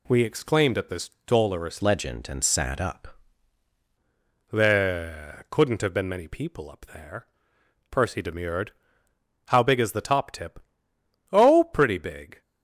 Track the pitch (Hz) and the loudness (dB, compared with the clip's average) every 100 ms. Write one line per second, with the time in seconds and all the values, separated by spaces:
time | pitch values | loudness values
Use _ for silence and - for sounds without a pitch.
0 | - 123 113 - - 156 147 101 - 87 | 2 0 0 -6 -2 2 2 0 -6 -10
1 | - _ - 117 107 90 82 - 101 101 | -10 _ 0 2 2 -2 -6 -2 0 0
2 | 69 58 - 67 - - 65 71 92 - | -2 -10 -10 -4 -2 0 -2 -4 -6 -8
3 | - - _ _ _ _ _ _ _ _ | -18 -20 _ _ _ _ _ _ _ _
4 | _ _ _ _ _ 107 107 104 95 87 | _ _ _ _ _ 2 4 4 2 -2
5 | 82 78 73 - - - 147 110 104 92 | -8 -12 -16 -18 -6 0 0 0 -2 -2
6 | 95 90 80 - 156 - 73 - - - | -4 -8 -10 -10 -10 -10 -16 -16 -20 -18
7 | 76 101 _ _ _ _ _ _ _ - | -14 -16 _ _ _ _ _ _ _ 0
8 | 117 - 85 85 87 85 104 _ _ _ | 0 -2 -8 -8 -6 -4 -6 _ _ _
9 | _ _ _ _ - 127 120 127 110 104 | _ _ _ _ 2 2 4 2 0 -2
10 | - 139 - - 85 - _ _ _ _ | 0 -2 -2 -12 -14 -14 _ _ _ _
11 | _ _ _ 190 254 330 330 - 135 90 | _ _ _ 6 8 8 4 2 2 2
12 | 80 73 73 - _ _ | -6 -12 -18 -20 _ _